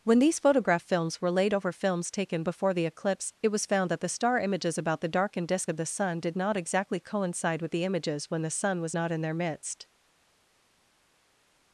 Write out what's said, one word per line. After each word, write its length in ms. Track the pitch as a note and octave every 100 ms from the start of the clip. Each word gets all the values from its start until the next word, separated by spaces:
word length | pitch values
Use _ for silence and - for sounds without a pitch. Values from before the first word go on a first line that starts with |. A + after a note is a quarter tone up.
When 140 | - A#3+
these 220 | C#4+ E4
photograph 420 | C#4+ C4+ F#3+ E3+
films 400 | - F3+ E3 -
were 80 | F3+
laid 240 | F#3 G3+
over 180 | G3+ F#3+
films 380 | - G3 F3 E3+
taken 320 | - F#3+ E3+
before 320 | E3 - F#3+
the 140 | F3+ E3
eclipse 460 | - G3+ F#3+ - _
it 60 | A3
was 180 | G#3 -
found 240 | G3 F3+
that 80 | E3
the 100 | F3
star 300 | - A#3+ B3
images 400 | G3 F#3 F3 E3
about 220 | E3 D#3
the 60 | E3+
darkened 400 | F3+ G3+ - E3+
disk 240 | F#3 -
of 80 | D#3+
the 80 |
sun 360 | D#3+ - G3 E3+
did 160 | E3+ F3+
not 200 | F#3+ G3+
exactly 440 | E3 F#3 G3+ F#3
coincide 600 | - G#3+ F#3 F3 F3 D#3+
with 120 | E3
the 100 | E3+
images 480 | F3+ F3+ D#3+ D3 -
when 120 | E3
the 60 | D#3+
sun 320 | - G#3 F3+
was 140 | E3
not 180 | E3+ E3+
in 120 | D#3+
their 100 | D#3+
midst. 560 | D#3+ F3 D3 - - - _ _ _ _ _ _ _ _ _ _ _ _ _ _ _ _ _ _